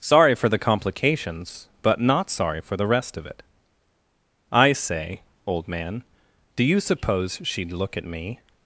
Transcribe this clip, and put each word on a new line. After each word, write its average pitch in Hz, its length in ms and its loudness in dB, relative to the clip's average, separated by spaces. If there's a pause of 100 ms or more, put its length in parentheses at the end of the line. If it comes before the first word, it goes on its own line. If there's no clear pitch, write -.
"Sorry 151 300 6
for 117 160 2
the 110 80 4
complications, 101 1120 -2 (140)
but 110 180 2
not 139 300 2
sorry 80 280 -2
for - 160 -6
the 101 120 -2
rest 120 300 -2
of 78 100 -10
it. - 160 -16 (1080)
I 131 220 6
say, 85 480 -6 (240)
old 85 220 -4
man, 87 360 -6 (520)
do 120 80 0
you 170 160 2
suppose 98 640 -2
she'd 87 280 -6
look 90 240 -6
at 87 80 -6
me?" 85 360 -10 (260)